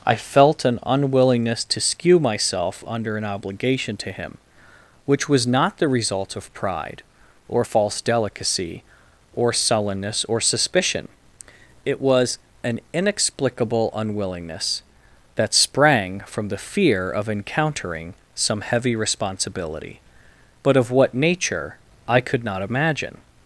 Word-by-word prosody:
I - - +4
felt 140 +2 +4
an 120 -3 +1
unwillingness 130 -3 +2
to 110 - -1
skew 175 +9 +5
myself 120 -9 -1
under 115 -1 -5
an 110 - -6
obligation 105 +4 -3
to - - -7
him, - - -11 0.7
which 140 0 +1
was 135 -4 +3
not 130 - +2
the 165 - +2
result 105 -7 -1
of - - -12
pride, - - -6 0.5
or 120 +1 0
false 105 -3 0
delicacy, 115 -3 -2 0.5
or 120 -1 0
sullenness, 105 -3 +1
or 115 - -1
suspicion - - +2 0.8
it - - -2
was 125 -2 +3 0.3
an 120 -1 -3
inexplicable 130 - 0
unwillingness, 95 -6 -4 0.6
that - - 0
sprang 120 -10 +5
from 110 -3 -7
the 100 - -5
fear 95 - +1
of 105 +1 -4
encountering 100 - -4 0.2
some 110 -3 +1
heavy 120 +4 -1
responsibility; 100 -3 -4 0.6
but 135 -1 +4
of 125 -2 +3
what 130 -2 +4
nature 165 +6 0 0.3
I 125 +2 +4
could 120 -1 -3
not 95 -3 -4
imagine. 130 +8 -1
115 Hz, 125 wpm, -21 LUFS, 105-130 Hz, 0.8 s, skew